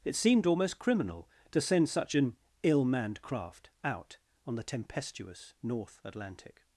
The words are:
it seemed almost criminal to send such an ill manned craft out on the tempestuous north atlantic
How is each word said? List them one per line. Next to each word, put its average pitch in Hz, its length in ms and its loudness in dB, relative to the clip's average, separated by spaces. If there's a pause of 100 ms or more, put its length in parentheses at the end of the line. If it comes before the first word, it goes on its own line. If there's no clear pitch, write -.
it - 120 -4
seemed 226 300 4
almost 175 340 2
criminal 110 500 -2 (220)
to 156 100 2
send 165 280 4
such - 260 -4
an 139 220 2 (260)
ill 147 220 4
manned 120 380 0
craft - 480 -10 (140)
out 127 340 -6 (280)
on 120 100 -4
the 113 80 -6
tempestuous - 1000 -10
north 117 420 -8
atlantic 98 600 -14 (120)